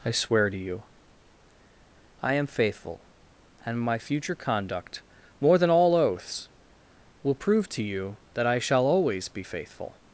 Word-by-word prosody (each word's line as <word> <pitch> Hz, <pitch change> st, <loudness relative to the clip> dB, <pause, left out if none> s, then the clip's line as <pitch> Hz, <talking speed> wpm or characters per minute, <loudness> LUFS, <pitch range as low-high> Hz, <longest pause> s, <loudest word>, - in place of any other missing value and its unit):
I 115 Hz, -, -2 dB
swear 110 Hz, -2 st, +3 dB
to 95 Hz, -, -8 dB
you 95 Hz, -1 st, -7 dB, 1.4 s
I 130 Hz, -, +1 dB
am 145 Hz, 0 st, +1 dB
faithful, 105 Hz, -6 st, -2 dB, 0.6 s
and 115 Hz, 0 st, -4 dB
my 115 Hz, -1 st, -1 dB
future 145 Hz, +8 st, -3 dB
conduct, 100 Hz, -, -5 dB, 0.4 s
more 165 Hz, +6 st, +6 dB
than 175 Hz, -1 st, +4 dB
all 170 Hz, +1 st, +6 dB
oaths, 155 Hz, -, 0 dB, 0.7 s
will 140 Hz, 0 st, 0 dB
prove 205 Hz, +8 st, +1 dB
to 115 Hz, -, -4 dB
you 100 Hz, -1 st, -6 dB, 0.2 s
that 120 Hz, 0 st, 0 dB
I 120 Hz, +1 st, +3 dB
shall 130 Hz, +1 st, +3 dB
always 100 Hz, -, +1 dB
be 95 Hz, 0 st, -10 dB
faithful. -, -, -11 dB
120 Hz, 150 wpm, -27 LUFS, 100-145 Hz, 1.4 s, more